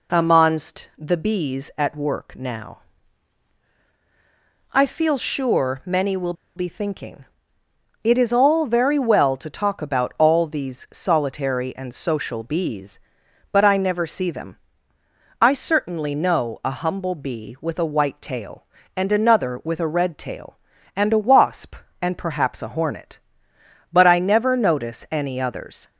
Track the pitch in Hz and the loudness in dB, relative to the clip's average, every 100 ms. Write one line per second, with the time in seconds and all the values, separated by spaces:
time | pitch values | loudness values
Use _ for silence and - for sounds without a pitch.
0 | _ 175 165 165 160 160 - - - _ | _ 0 6 6 6 2 -4 -8 -18 _
1 | 156 175 160 214 143 131 135 - 143 147 | -4 -2 0 -2 -2 -4 -6 -4 -4 -2
2 | 147 117 - - 131 113 104 - _ _ | -4 -4 -8 -10 -8 -8 -10 -18 _ _
3 | _ _ _ _ _ _ _ _ _ _ | _ _ _ _ _ _ _ _ _ _
4 | _ _ _ _ _ _ _ - 277 - | _ _ _ _ _ _ _ 0 0 0
5 | 320 277 - - 262 175 131 135 - 185 | -2 0 -2 -2 0 0 0 -4 -2 -2
6 | 196 190 180 175 _ 175 175 - 202 196 | 0 -2 -4 -6 _ -8 -8 -4 -6 -6
7 | 113 - - _ _ _ _ _ _ _ | -12 -16 -20 _ _ _ _ _ _ _
8 | 220 240 233 240 277 320 277 233 262 294 | 0 2 2 4 4 4 2 2 2 0
9 | 233 202 139 135 156 - 202 196 139 131 | 4 4 4 0 -6 -4 -4 -2 -2 -2
10 | 127 - 156 165 160 151 135 123 - - | -2 4 4 4 0 -4 -6 -6 -6 -4
11 | - 160 143 - 139 127 127 - 131 - | 2 2 0 -4 -2 -2 -4 -8 -10 -6
12 | - 156 - 113 113 160 175 104 92 - | -2 -2 -2 -6 -4 -2 -2 -6 -6 -8
13 | _ _ _ _ _ 196 202 196 190 175 | _ _ _ _ _ 2 4 2 0 -2
14 | 160 - 180 143 92 - _ _ _ _ | -2 0 -2 -4 -12 -16 _ _ _ _
15 | _ _ _ _ 247 277 - 320 - 170 | _ _ _ _ 2 4 2 0 0 -4
16 | 151 147 180 160 120 110 131 131 160 190 | -4 0 2 2 0 -4 -6 -2 -4 -2
17 | 185 170 135 117 110 123 160 160 165 151 | -6 -4 -6 -8 -10 -8 -6 -4 -2 0
18 | 147 - - 127 92 - _ _ _ - | 0 -2 -8 -6 -8 -14 _ _ _ -4
19 | 190 208 220 220 127 123 165 165 160 170 | 0 2 4 4 2 -6 -6 -2 0 0
20 | 180 156 135 85 - _ _ _ _ - | -2 -4 -10 -10 -12 _ _ _ _ -2
21 | 208 220 208 262 127 - - - _ _ | 2 2 6 6 6 0 -10 -12 _ _
22 | 180 180 170 139 131 - 113 113 160 101 | -4 -2 -6 -2 -2 -2 -6 -4 -4 -4
23 | - - _ _ _ _ _ _ _ 175 | -12 -20 _ _ _ _ _ _ _ 4
24 | 180 175 185 214 247 254 208 151 117 - | 6 6 4 2 2 2 2 0 -2 -8
25 | - 156 139 127 127 95 - - - | -4 -4 -2 -2 -4 -4 -10 -12 -12